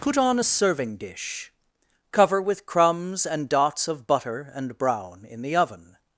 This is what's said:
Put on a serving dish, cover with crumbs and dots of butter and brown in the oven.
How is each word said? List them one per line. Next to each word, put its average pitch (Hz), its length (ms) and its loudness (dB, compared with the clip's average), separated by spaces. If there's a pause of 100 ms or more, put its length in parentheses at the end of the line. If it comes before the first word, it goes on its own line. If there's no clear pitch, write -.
Put 277 160 0
on 254 220 2
a 247 40 0
serving 139 540 0
dish, - 560 -12 (580)
cover 196 300 4
with 196 260 -2
crumbs 175 600 2
and 156 240 -4
dots 143 360 2
of 147 220 -6
butter 131 480 -2
and 131 240 -8
brown 101 500 -2
in 117 140 -12
the 147 140 -4
oven. 92 400 -2 (200)